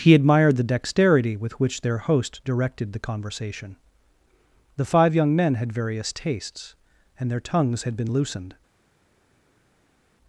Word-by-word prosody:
He 165 -1 +10
admired 150 -1 +6
the 125 - +1
dexterity 125 - +2
with 115 +2 -9
which 130 -1 -1
their 115 -2 -2
host 135 -1 -1
directed 125 -4 -3
the 115 - -7
conversation. 105 -2 -9 1.0
The 140 -2 -3
five 165 +3 +4
young 155 -2 +3
men 165 -4 +3
had 120 -1 -4
various 110 -2 -4
tastes - - -8 0.5
and 125 - -4
their 120 0 -3
tongues 130 - -1
had 125 -2 -5
been 115 0 -4
loosened. 105 -9 -4
125 Hz, 140 wpm, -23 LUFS, 115-150 Hz, 1.0 s, He